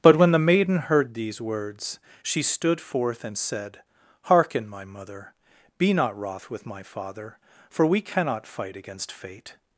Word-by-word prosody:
But 160 -1 +11
when 175 +1 +7
the 165 - +6
maiden 185 +3 +5
heard 150 -6 +2
these 110 -2 -7
words, 105 -2 -6 0.2
she 155 - 0
stood 165 +3 +1
forth 120 -5 -4
and 105 -3 -8
said: 100 0 -5 0.4
"Hearken, 170 -11 +4
my 100 -1 -13
mother. 100 +1 -16 0.4
Be 185 +3 +3
not 155 - +1
wroth 95 -2 -9
with - - -10
my - - -12
father, 105 +3 -12 0.3
for 160 - +2
we 190 +7 +3
cannot 185 - -3
fight 95 0 -9
against 95 -1 -9
Fate. - - -16
115 Hz, 165 wpm, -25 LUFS, 100-165 Hz, 0.4 s, But